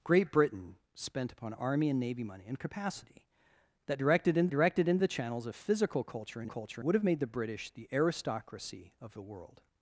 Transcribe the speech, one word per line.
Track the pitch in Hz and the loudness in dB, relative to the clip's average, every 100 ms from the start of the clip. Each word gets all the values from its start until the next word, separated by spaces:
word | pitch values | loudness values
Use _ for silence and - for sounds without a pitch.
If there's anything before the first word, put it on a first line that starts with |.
Great | - 175 180 | 6 6 6
Britain | 151 147 98 90 90 _ | 4 4 0 -12 -16 _
spent | - - 131 127 | -12 -8 -4 -6
upon | - 113 | -6 -10
army | 110 123 143 151 | -4 0 2 2
and | 135 | 2
navy | 120 120 | 0 -4
money | 110 95 95 | -6 -8 -10
and | 139 | -8
capacity, | 156 208 202 - - - _ _ _ _ _ _ - | -8 -6 -8 -8 -18 -20 _ _ _ _ _ _ -6
that | 139 | 0
directed | 139 175 180 165 | 4 4 4 4
into | 175 | 2
directed | 143 165 - 170 | 4 2 4 2
into | 185 | 4
the | 190 | 2
channels | - 120 120 | -2 -4 -4
of | 117 | -6
physical | - - 214 214 143 | -8 -2 2 2 0
culture | 113 120 107 117 | -4 -8 -10 -10
and | |
culture | 110 120 107 - | -8 -8 -10 -4
would | 131 | 0
have | 214 | 2
made | 208 156 | 4 2
the | 131 | 0
British | 120 113 104 - | -2 -4 -6 -10
the | - 110 | -14 -4
aristocracy | 135 165 160 - 113 - 98 - 92 92 _ | 0 0 0 -4 -6 -8 -14 -12 -14 -18 _
of | 113 | -14
the | 104 | -14
world. | 101 98 82 - _ _ | -12 -14 -16 -20 _ _